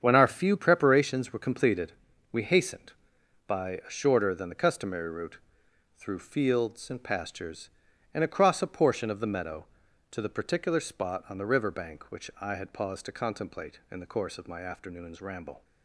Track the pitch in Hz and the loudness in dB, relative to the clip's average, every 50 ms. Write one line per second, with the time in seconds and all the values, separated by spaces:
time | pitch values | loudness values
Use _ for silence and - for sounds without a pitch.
0 | - 120 123 135 135 127 - - 180 190 208 196 - 170 170 170 151 139 131 143 | 6 8 8 8 8 8 4 0 2 2 2 2 4 4 4 6 6 6 6 6
1 | 143 - - 131 120 - - - - 135 123 - - 120 101 90 85 - _ _ | 4 2 -2 -4 -4 -6 -8 -6 -4 -4 0 2 2 2 2 2 -4 -8 _ _
2 | _ _ _ _ _ _ - 117 104 - 175 185 - - - - _ - _ _ | _ _ _ _ _ _ -4 -4 -2 2 2 2 2 0 -10 -14 _ -20 _ _
3 | _ _ _ _ _ _ _ _ _ - 104 92 92 92 92 90 - - - - | _ _ _ _ _ _ _ _ _ -4 -4 -4 -2 -6 -8 -8 -10 -12 -12 0
4 | - 143 131 117 101 98 92 87 95 87 85 - - 170 - - - 101 92 85 | 4 4 4 6 4 2 -2 -2 -6 -10 -4 2 2 2 2 2 -6 -6 -4 -4
5 | 82 82 82 85 85 80 - - _ _ _ _ _ _ _ _ _ _ _ _ | -6 -6 -6 -8 -8 -10 -12 -18 _ _ _ _ _ _ _ _ _ _ _ _
6 | - - 98 87 - - - 143 139 131 123 120 117 107 - - - - 127 123 | -8 -6 -6 -6 -8 -6 -2 0 2 4 4 2 2 -2 -4 -12 -12 -12 -12 -12
7 | _ - 104 90 82 - - - 87 82 80 - - - _ _ _ _ _ _ | _ -4 -4 -4 -4 -8 -10 -10 -10 -10 -10 -14 -18 -20 _ _ _ _ _ _
8 | _ _ _ 151 160 156 - - 196 190 - - - 170 - - 165 135 117 - | _ _ _ -2 -2 -2 4 4 4 4 6 2 -6 -6 2 4 4 4 4 2
9 | - 107 104 98 113 107 101 92 85 80 78 78 - _ _ _ _ _ _ _ | -4 -4 -4 -2 -2 -2 -2 -2 -4 -6 -10 -12 -14 _ _ _ _ _ _ _
10 | _ _ - - 107 107 - - - - 175 170 - 180 165 156 - - - - | _ _ -8 -6 -6 -4 -4 -4 -2 -2 -2 -2 0 0 0 0 -2 -4 -6 -6
11 | 95 90 92 92 - - 101 95 98 107 131 131 107 101 85 - 85 80 78 78 | -4 -4 -4 -6 -8 -10 -10 -8 -2 0 0 2 2 0 -4 -6 -10 -10 -12 -18
12 | - - - 87 - - _ - 98 101 101 92 95 - - - 107 95 95 95 | -14 -14 -14 -12 -12 -16 _ -10 -6 -6 -6 -6 -8 -10 -6 -6 -4 -4 -4 -8
13 | - - - - 120 113 104 - 104 87 - 92 80 73 - - _ _ - 92 | -10 -12 -6 -4 -4 -4 -4 -6 -10 -10 -8 -12 -12 -12 -14 -20 _ _ -12 -12
14 | 87 _ - 113 98 87 - - 87 - 87 85 92 90 87 - - 95 87 87 | -12 _ -4 -4 -4 -4 -8 -12 -14 -12 -12 -10 -10 -10 -10 -12 -12 -14 -14 -12
15 | 87 82 82 - 95 98 95 90 78 73 65 - _ _ _ _ | -14 -14 -14 -12 -12 -10 -10 -10 -12 -12 -16 -16 _ _ _ _